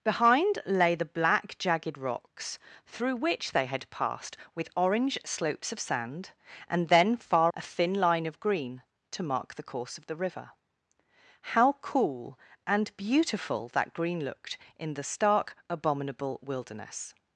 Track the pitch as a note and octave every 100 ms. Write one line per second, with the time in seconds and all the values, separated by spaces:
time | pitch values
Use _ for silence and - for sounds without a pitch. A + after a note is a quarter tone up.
0 | G#3+ G3 A#3 C4 G4+ G4+ - F#3+ F3 E3+
1 | E3 E3 D#3+ G3 - - F#3 E3 D#3+ C#3
2 | C3 A#2 _ - - - - - _ -
3 | B3+ B3 D#4 - - D3+ B2+ C3 - -
4 | B2 A#2 - - - - E3 - F#3 G#3+
5 | C4+ C4 - - D#3+ - - - - C3
6 | A#2 D#3 F#3+ _ - - - F3+ E3 E3+
7 | G3 A#3 - E3+ E3 - - - F3 G3
8 | F3+ E3+ D#3+ D#3 G#3 F#3 B2 B2+ _ _
9 | _ - D3 B2+ - - - B2+ A#2+ -
10 | - D#3 F#3 - B2 _ _ _ _ _
11 | _ _ _ _ - A3+ B3+ C#4 - C#4
12 | F#3 B2+ A#2+ C3+ - - - G#3 G#3+ -
13 | G3+ C#4 E4 G3+ - A#2 A#2 C#3 - -
14 | E3+ F3 C3+ - - - - - D#3+ C#3+
15 | C#3 - G#3 G#3 - - _ E3 D#3 C#3
16 | C#3 C3 C#3 C3 C3+ C3 A#2 G#2+ - -
17 | - _ _